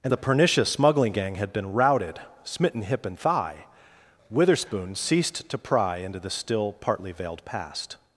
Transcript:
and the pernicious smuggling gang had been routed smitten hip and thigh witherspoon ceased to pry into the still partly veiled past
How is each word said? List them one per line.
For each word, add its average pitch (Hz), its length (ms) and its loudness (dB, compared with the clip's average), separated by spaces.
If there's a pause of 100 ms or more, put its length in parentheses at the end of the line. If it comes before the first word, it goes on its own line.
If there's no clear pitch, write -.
and 127 100 2
the 123 100 2
pernicious 135 520 4
smuggling 139 420 4
gang 98 240 -2
had 98 160 -4
been 95 220 -4
routed 120 460 2 (240)
smitten - 380 -2
hip 120 220 -4
and 90 140 -8
thigh 85 480 -2 (640)
witherspoon 110 640 2
ceased - 540 0
to - 100 -6
pry 98 380 0
into 95 240 -8
the 92 100 -8
still 107 420 -2
partly 98 400 -4
veiled 85 320 -8
past - 520 -10 (200)